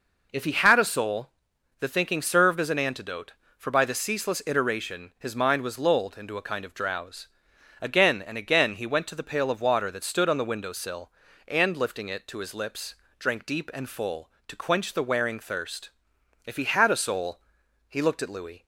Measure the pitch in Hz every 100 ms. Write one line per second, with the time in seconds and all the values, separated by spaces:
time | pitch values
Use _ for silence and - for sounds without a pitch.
0 | _ _ _ 135 147 - 196 240 214 -
1 | 107 104 131 _ _ _ _ _ 135 180
2 | 180 165 - 175 185 170 151 147 135 127
3 | 98 87 - _ _ _ - 135 131 123
4 | - 214 - 180 - 143 123 110 - 90
5 | 87 _ 127 117 127 139 123 117 156 147
6 | 98 - 104 104 - 104 95 - 98 90
7 | 90 - - _ _ _ - - 123 175
8 | 190 107 95 113 104 160 120 101 117 147
9 | 165 156 - 147 135 110 123 120 101 95
10 | - - 180 147 113 107 98 87 95 87
11 | 87 _ _ _ - 151 185 160 123 -
12 | 101 98 - 110 95 107 107 - - -
13 | _ _ 131 117 - 147 - 135 131 -
14 | 101 82 - _ - - - 180 - -
15 | 127 123 117 113 - 95 85 - - _
16 | _ _ _ _ - 123 127 175 226 160
17 | - 95 87 - _ _ _ _ _ 135
18 | 156 151 117 101 85 87